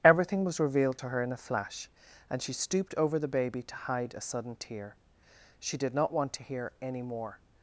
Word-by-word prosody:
Everything 180 +4 +10
was 175 -4 0
revealed 135 -3 +4
to 130 - -6
her 125 -1 +1
in 125 +1 -1
a - - -6
flash, - - -3 0.4
and 125 - -2
she 130 - -2
stooped 190 +8 +1
over 155 0 +4
the 150 - 0
baby 130 -2 0
to - - -11
hide 120 -2 -2
a - - -10
sudden 120 -1 -4
tear. 105 -3 -9 0.6
She - - -2
did 135 -3 0
not 150 +3 +3
want 145 -4 +1
to - - -5
hear 125 -3 -5
any 130 -1 -4
more. 115 -4 -6
130 Hz, 210 wpm, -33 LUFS, 125-150 Hz, 0.6 s, Everything